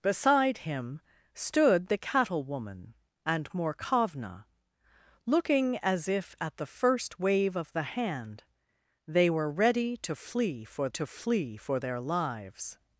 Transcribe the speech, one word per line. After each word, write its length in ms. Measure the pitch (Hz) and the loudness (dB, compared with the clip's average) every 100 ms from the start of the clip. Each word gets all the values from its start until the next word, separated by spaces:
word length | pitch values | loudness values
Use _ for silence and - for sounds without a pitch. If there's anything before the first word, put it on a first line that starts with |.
Beside 580 | 196 196 269 277 269 254 | 0 2 4 6 4 -2
him 400 | 160 139 120 143 _ _ _ | -6 -4 -6 -10 _ _ _
stood 540 | - - 302 302 175 180 | -10 -2 4 6 6 2
the 100 | 208 | -4
cattle 460 | - 277 233 170 | 0 0 0 -2
woman 520 | 135 139 107 92 98 - _ _ | -4 -6 -6 -10 -16 -20 _ _
and 240 | - 165 147 | -2 -2 -2
Morkovna 920 | 180 165 - - 247 220 143 104 92 - _ _ _ _ _ _ _ - | -2 -4 -4 0 2 2 -4 -10 -10 -20 _ _ _ _ _ _ _ 0
looking 500 | 320 - 277 262 247 | 2 4 2 2 0
as 320 | 190 185 175 | 0 0 0
if 260 | 196 - - | -2 -2 -8
at 160 | 160 - | -8 -6
the 80 | |
first 540 | 151 - 247 254 - - | -10 2 2 2 -2 -2
wave 360 | 190 196 196 | 2 4 2
of 160 | 180 160 | -2 -4
the 100 | 165 | -4
hand 600 | 147 - 226 139 110 104 _ _ _ _ _ _ - | -4 -4 -2 -4 -8 -14 _ _ _ _ _ _ 0
they 220 | 165 175 | 4 4
were 220 | 160 151 | 4 0
ready 440 | 147 226 240 240 240 | 2 2 2 -2 -4
to 180 | - | -6
flee 500 | 151 - 240 226 123 | -8 -6 -2 -2 -2
for 240 | 110 - 135 | -10 -4 -4
to 180 | - 143 | -4 -8
flee 520 | - 233 233 131 | -6 0 0 0
for 240 | 104 - 131 | -8 -4 -2
their 220 | 127 123 | -2 -4
lives. 760 | 127 175 151 113 95 - - - _ | -2 -2 -2 -4 -10 -12 -14 -14 _